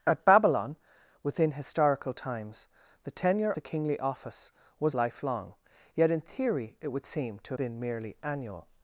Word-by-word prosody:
At - - +3
Babylon, - - +7 0.5
within 155 +2 +2
historical 145 -2 +2
times, 110 -4 -7 0.4
the - - -9
tenure 210 +4 +2
the 155 - -7
kingly 150 -2 -2
office 135 0 -4 0.3
was 155 -3 +1
lifelong, 120 -2 -2 0.4
yet 165 0 +5
in 165 - +1
theory 165 - -3
it 155 - -6
would 135 0 -5
seem 115 -9 -2
to 130 - -9
been 120 -3 -4
merely 115 -4 -5
annual. 125 - -7
140 Hz, 150 wpm, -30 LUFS, 120-155 Hz, 0.5 s, Babylon